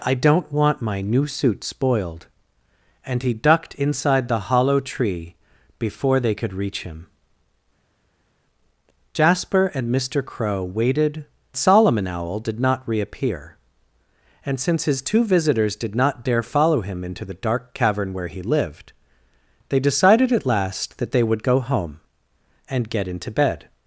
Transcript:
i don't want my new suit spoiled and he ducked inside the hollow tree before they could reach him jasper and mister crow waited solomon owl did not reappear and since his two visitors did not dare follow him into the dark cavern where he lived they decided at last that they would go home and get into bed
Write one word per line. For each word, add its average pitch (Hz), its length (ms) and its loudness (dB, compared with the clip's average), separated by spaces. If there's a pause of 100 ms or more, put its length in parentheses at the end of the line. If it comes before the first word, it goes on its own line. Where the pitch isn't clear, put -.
i 131 140 0
don't 151 360 2
want 147 300 0
my 104 200 -2
new 120 260 0
suit 120 360 -2
spoiled 98 640 -4 (800)
and 123 160 -4
he 123 120 -2
ducked 151 420 2
inside 135 540 0
the 117 100 0
hollow 127 400 2
tree 92 560 -4 (420)
before 131 420 0
they 120 140 0
could 101 200 -4
reach 98 300 -6
him 80 240 -12 (2000)
jasper 180 600 2
and 120 180 -2
mister 127 300 0
crow 104 420 -2
waited 131 600 0 (300)
solomon 185 500 4
owl 87 340 -4
did 110 200 -6
not 131 260 0
reappear 104 680 -4 (880)
and 135 160 -4
since 165 240 0
his 135 160 0
two 233 240 2
visitors 151 500 2
did 107 220 -6
not 131 280 0
dare 120 180 2
follow 147 400 2
him 90 220 -6
into 90 200 -8
the 95 100 -10
dark 117 400 -4
cavern 101 380 0
where 90 160 -4
he 87 140 -8
lived 98 500 -4 (800)
they 135 100 2
decided 208 520 4
at 226 140 0
last 98 520 -2
that 117 140 -4
they 123 100 2
would 110 200 0
go 127 180 2
home 98 400 -4 (680)
and 123 220 -4
get 101 180 -2
into 90 220 -6
bed 113 380 -2 (180)